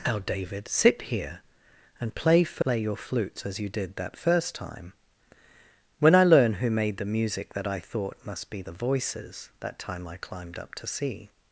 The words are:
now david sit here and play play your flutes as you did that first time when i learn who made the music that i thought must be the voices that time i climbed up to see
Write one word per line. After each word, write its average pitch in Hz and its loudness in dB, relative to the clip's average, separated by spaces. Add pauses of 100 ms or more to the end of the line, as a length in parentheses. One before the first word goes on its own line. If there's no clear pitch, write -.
now 117 0
david 98 -4
sit - 2
here 85 -6 (580)
and 113 -6
play 170 6
play 127 -2
your 107 -2
flutes - -4
as 98 -6
you 104 -4
did 95 -6
that 92 -8
first 170 0
time 87 -12 (1040)
when 160 8
i 185 8
learn 135 8
who 113 0
made 107 0
the 101 -4
music 107 -2
that 98 -4
i 98 -2
thought 98 -4
must - -10
be 101 -8
the 92 -10
voices 120 -4 (100)
that 104 -8
time 90 -6
i 85 -10
climbed 90 -10
up - -12
to - -12
see 104 -6 (200)